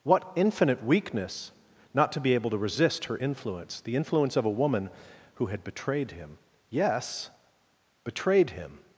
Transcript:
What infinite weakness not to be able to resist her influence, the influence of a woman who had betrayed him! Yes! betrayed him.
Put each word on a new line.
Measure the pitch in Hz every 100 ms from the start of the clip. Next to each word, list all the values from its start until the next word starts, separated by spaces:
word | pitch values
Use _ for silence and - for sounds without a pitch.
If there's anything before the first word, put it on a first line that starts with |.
What | 135 185 -
infinite | 165 208 - 156 123
weakness | 117 165 - 110 90 - - _ _ _ _
not | 139 151
to | 151
be | 135
able | 123 113
to | 104
resist | 101 101 165 -
her | -
influence, | 113 135 135 113 90 85 -
the | -
influence | 127 - 156 139 139
of |
a | 110
woman | 104 147 113 95 - - - -
who | - 107
had | 98
betrayed | - - - 143 123
him! | 85 78 76 _ _ _
Yes! | 123 190 117 - - - _ _ _ _ _ _ _
betrayed | 117 - 185 196 147
him. | 90 73 71 _